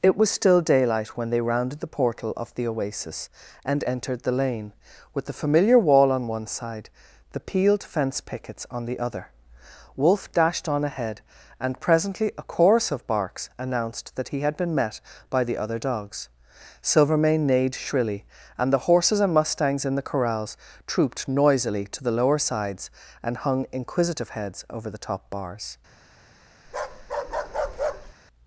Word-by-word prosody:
It 190 0 +6
was 215 -1 +5
still 180 -2 +5
daylight 120 -8 +3
when 115 -1 -5
they 120 0 +1
rounded 120 +4 -1
the 155 - -9
portal 120 -4 -1
of 115 - -8
the 120 -1 -2
oasis 110 -2 -5 0.3
and 140 +2 -1
entered 125 0 -3
the - - 0
lane 125 -5 -2 0.4
with - - -4
the - - -7
familiar 170 +12 +5
wall 140 - +7
on 125 -3 -2
one 110 -1 -5
side, 115 -2 -6 0.4
the - - -5
peeled 200 +2 +2
fence 135 -4 -2
pickets - - -10
on 120 -2 -6
the 125 +1 -4
other. 120 -7 -5 0.7
Wolf 175 +9 +3
dashed 165 +1 +2
on 145 0 +1
ahead, 120 -6 -5 0.4
and 130 0 -4
presently 195 +5 +2
a - - -9
chorus 200 +1 +4
of 130 - -5
barks 105 -4 -2
announced 120 -3 -4
that 130 - -5
he 140 - -4
had 150 +1 0
been 170 0 -2
met 110 -7 -1 0.3
by 130 -1 +2
the 120 -1 -3
other 115 +1 -3
dogs. 110 - -5 0.5
Silvermane 155 0 +4
neighed 130 -1 +3
shrilly, 110 -7 -2 0.3
and 130 +2 +1
the 135 - +2
horses 175 +4 +5
and 200 -4 +3
mustangs 145 -3 +2
in 135 0 0
the 140 - -4
corrals 115 -6 -1 0.3
trooped - - 0
noisily 135 -7 +3
to 125 - -9
the 120 -2 +1
lower 130 +5 +3
sides 100 -8 -2 0.3
and 120 +1 -4
hung 130 -2 -1
inquisitive 130 0 -2
heads 100 -4 -7
over 115 -1 -8
the 105 - -11
top 95 0 -6
bars. 95 - -8
130 Hz, 160 wpm, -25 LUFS, 115-150 Hz, 0.7 s, wall